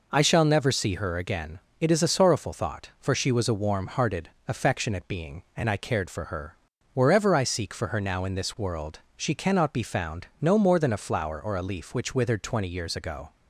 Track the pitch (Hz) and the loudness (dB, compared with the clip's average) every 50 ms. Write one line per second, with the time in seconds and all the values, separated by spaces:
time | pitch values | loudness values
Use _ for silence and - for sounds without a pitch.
0 | _ _ - 139 151 - - 170 156 151 151 156 127 139 117 - - 110 90 90 | _ _ 2 2 4 6 6 6 6 6 4 4 4 2 0 2 0 -2 -2 -2
1 | 104 92 85 87 90 - 104 85 78 78 82 - _ _ _ _ 160 160 170 151 | -2 -2 -2 -4 -4 -4 -4 -4 -6 -8 -12 -16 _ _ _ _ 2 2 4 4
2 | 170 156 - - 190 180 151 - - 92 85 - - 78 - - - - _ _ | 4 0 4 6 6 6 6 4 0 -8 -6 -4 -4 -4 -4 -8 -16 -20 _ _
3 | - - 127 - - 139 120 120 110 127 113 95 104 104 101 95 92 - - - | -2 -2 0 0 2 2 2 2 2 2 0 0 0 0 0 0 -2 -4 -2 0
4 | 123 110 98 85 80 - _ _ _ - - - - 143 131 - - 120 101 90 | 0 0 0 -4 -8 -10 _ _ _ -8 -6 0 0 0 0 0 -2 -4 -4 -4
5 | - _ 104 90 80 71 71 85 _ _ _ - 113 113 101 98 - - 131 104 | -6 _ -8 -8 -8 -10 -12 -14 _ _ _ -4 -2 -2 -2 -2 -2 -2 -2 -2
6 | 90 - - - 78 - 87 78 73 73 _ _ _ _ _ _ _ _ _ 131 | -2 -4 -8 -10 -8 -6 -8 -8 -8 -12 _ _ _ _ _ _ _ _ _ 2
7 | 127 139 180 220 202 202 175 139 127 - - - 104 - - - 120 - - 107 | 4 4 4 4 4 4 2 2 0 0 -2 -4 -6 -6 -4 -6 -4 -2 -2 -2
8 | 98 98 92 92 92 95 95 95 92 - - - 101 92 85 80 76 78 - - | -2 -2 -2 -2 -2 -2 -2 -4 -4 -6 -6 -6 -6 -4 -4 -6 -6 -8 -10 -14
9 | _ _ _ - - - 151 - - 185 196 190 160 - - 123 107 - - 104 | _ _ _ -8 -4 -4 -4 -2 0 2 2 2 2 2 0 -4 -6 -2 -4 -4
10 | 87 80 78 87 - - _ _ 143 160 196 220 208 180 180 175 151 131 107 95 | -4 -4 -8 -10 -12 -14 _ _ 2 4 4 6 6 6 4 4 4 2 0 0
11 | - - 113 90 80 78 78 73 - 107 101 90 90 95 101 82 78 - - 127 | -2 -4 -2 -2 -2 -4 -6 -6 -4 -2 -2 -2 -2 -2 -4 -6 -8 -6 -6 -4
12 | - - - 131 120 117 113 98 - - - 110 98 90 87 90 85 82 - - | -4 -2 0 0 2 2 0 -2 -2 -4 -2 -2 -2 -2 -4 -6 -6 -6 -6 -6
13 | - 87 78 67 - - _ _ _ | -6 -6 -8 -8 -12 -16 _ _ _